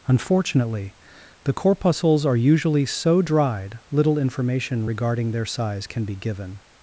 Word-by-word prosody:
Unfortunately, 125 - +1 0.5
the 135 - 0
corpuscles 170 -5 +2
are 135 -4 +3
usually 145 +3 +3
so 165 +7 +2
dried 130 - -1
little 150 +1 +3
information 130 -3 -2
regarding 115 +1 -2
their 115 0 -3
size 105 -3 -5
can 115 -3 -5
be 105 -1 -7
given. 100 -1 -8
125 Hz, 130 wpm, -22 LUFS, 110-150 Hz, 0.5 s, are